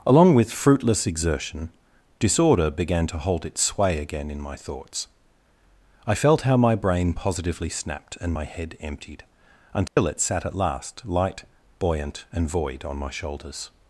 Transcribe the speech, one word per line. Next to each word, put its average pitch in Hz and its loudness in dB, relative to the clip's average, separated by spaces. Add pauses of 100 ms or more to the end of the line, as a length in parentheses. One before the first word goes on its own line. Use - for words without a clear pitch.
Along 165 8
with 117 6
fruitless 120 2
exertion, 80 -4 (460)
disorder 107 4
began 85 0
to 82 -8
hold 85 -2
its - -6
sway 92 0
again 73 -8
in 71 -10
my 71 -10
thoughts. - -10 (1000)
I 107 2
felt 151 4
how 131 4
my 117 6
brain 90 0
positively 85 -4
snapped - -10
and 85 -4
my 76 -4
head 80 -10
emptied, 76 -12 (500)
until 101 0
it 73 -4
sat - -4
at 82 -6
last, 82 -6
light, 90 -2 (360)
buoyant, 76 -4
and 82 -2
void 73 -4
on 71 -8
my 69 -6
shoulders. - -10 (200)